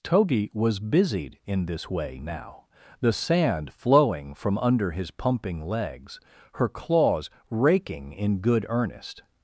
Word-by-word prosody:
Togi 170 - +3
was 110 -2 +1
busied 145 - +1
in 95 -3 -2
this 85 -2 -7
way 65 0 -5
now, 80 -1 -10 0.4
the 115 - +4
sand 110 - +1
flowing 120 - +4
from 100 +7 -2
under 120 -5 +2
his 90 0 -6
pumping 105 -11 -3
legs, 115 - -6 0.3
her - - +1
claws 165 -2 +1 0.2
raking 120 - +1
in 105 +1 -1
good 115 +1 +2
earnest. 115 -2 -4
110 Hz, 135 wpm, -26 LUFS, 90-125 Hz, 0.4 s, the